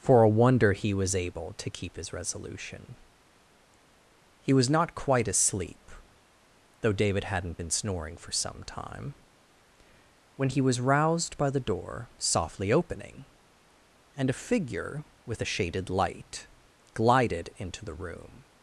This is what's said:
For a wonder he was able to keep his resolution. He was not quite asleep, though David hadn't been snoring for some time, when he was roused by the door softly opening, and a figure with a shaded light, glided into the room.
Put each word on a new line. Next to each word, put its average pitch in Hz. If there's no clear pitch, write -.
For 120
a 110
wonder 113
he 101
was 95
able 87
to -
keep -
his 87
resolution. -
He -
was 131
not 160
quite 123
asleep, -
though 113
David 101
hadn't 90
been 82
snoring 85
for -
some -
time, -
when 135
he 135
was 131
roused 156
by 143
the 139
door 95
softly 98
opening, -
and 135
a 135
figure 120
with 113
a -
shaded 92
light, -
glided 113
into 90
the 85
room. 85